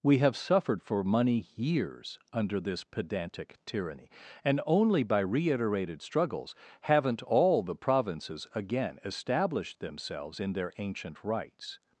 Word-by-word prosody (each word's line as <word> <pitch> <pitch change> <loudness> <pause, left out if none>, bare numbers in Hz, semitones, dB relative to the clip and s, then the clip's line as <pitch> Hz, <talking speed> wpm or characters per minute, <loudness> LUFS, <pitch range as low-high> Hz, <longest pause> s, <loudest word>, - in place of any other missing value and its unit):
We 140 -1 +8
have 140 -2 +5
suffered 190 0 +2
for 100 -3 -1
money 115 +4 +3
years 120 - -2 0.2
under 105 -3 0
this 90 -2 -4
pedantic - - -6
tyranny, - - -6 0.3
and 140 0 +3
only 185 -1 +5
by 105 -4 +3
reiterated 105 - 0
struggles - - -2 0.3
haven't 140 -6 +3
all 180 +1 +5
the - - -6
provinces 85 - -1
again 115 +5 -2
established - - -1
themselves 75 +6 -8
in 95 -1 -2
their 90 -2 -4
ancient 95 -5 -7
rights. 115 - -5
115 Hz, 130 wpm, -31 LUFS, 95-140 Hz, 0.3 s, We